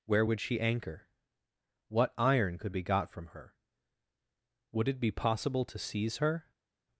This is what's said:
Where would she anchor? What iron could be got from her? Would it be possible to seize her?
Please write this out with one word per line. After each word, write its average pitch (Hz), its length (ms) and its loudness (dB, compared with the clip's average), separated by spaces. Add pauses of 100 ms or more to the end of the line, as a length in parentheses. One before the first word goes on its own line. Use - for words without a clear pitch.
Where 107 200 4
would 110 160 2
she - 200 -2
anchor? 117 480 -2 (800)
What 113 280 2
iron 113 420 2
could 95 160 -6
be 92 120 -4
got 95 280 0
from 85 180 -10
her? - 280 -16 (1160)
Would 110 160 0
it 131 120 -4
be 117 100 2
possible 123 540 -2
to - 140 -10
seize 107 400 -4
her? 160 280 -2 (540)